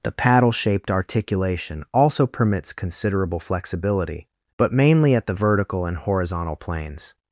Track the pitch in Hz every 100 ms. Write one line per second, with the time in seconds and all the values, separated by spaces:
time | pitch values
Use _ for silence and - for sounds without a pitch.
0 | - - 120 123 120 113 107 98 - 95
1 | - 117 - 95 92 90 - 78 - 123
2 | 147 - 131 - 110 98 - - 90 -
3 | 104 98 90 85 - 90 - 87 98 98
4 | 82 76 - _ _ - 120 127 143 160
5 | 151 120 - 92 107 104 98 92 87 85
6 | - 95 87 87 82 78 - 82 78 73
7 | - _ _